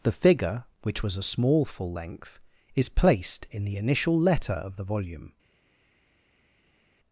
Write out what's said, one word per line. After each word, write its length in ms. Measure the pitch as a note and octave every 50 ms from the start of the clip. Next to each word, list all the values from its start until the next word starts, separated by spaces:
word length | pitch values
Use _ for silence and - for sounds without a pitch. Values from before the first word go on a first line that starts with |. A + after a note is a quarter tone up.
| _
The 80 | A#2
figure, 540 | - - - F3+ F3+ B2 F#2 E2 G2+ A#2+ - _ _ _
which 240 | - G#2+ G#2 - -
was 140 | G#2 F#2
a 60 | F#2+ F#2+
small 420 | - - - A#2+ C3 D3+ D#3+ C3+
full 280 | - - - F#2+ F2
length, 480 | F2 E2+ E2 E2+ E2+ - - - - - - - _ _ _ _ -
is 140 | C#3 B2 -
placed 560 | - - F#3 F#3 C3+ F#2 F2 - - - - -
in 140 | - G#2 G2+
the 140 | G#2 G2+ G2+
initial 400 | G#2 A#2+ C#3+ - - E3+ E3 E3
letter 340 | E3 F#3+ E3+ - - -
of 240 | G2 D#2+ - G2 F#2+
the 80 | G2+ G2
volume. 480 | F#2 G#2+ G#2+ F#2+ F2 E2 D2 A#1+ - _ _ _ _ _ _ _ _ _ _ _ _ _ _ _ _ _ _ _ _ _ _ _ _ _ _ _ _ _ _ _ _ _ _ _ _